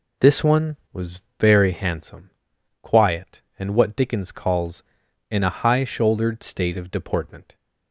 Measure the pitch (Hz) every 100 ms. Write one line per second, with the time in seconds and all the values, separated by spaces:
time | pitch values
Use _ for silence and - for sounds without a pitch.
0 | _ _ 139 - 151 156 156 151 _ 95
1 | 87 87 _ _ 107 104 98 87 92 80
2 | - - 101 _ _ _ _ _ - 117
3 | 101 85 - - _ - 98 104 104 -
4 | - 107 95 - 95 90 85 85 _ _
5 | _ _ _ 107 95 - 117 127 131 -
6 | 110 110 113 113 - - 90 85 90 92
7 | - 87 78 82 _ _ _ _ _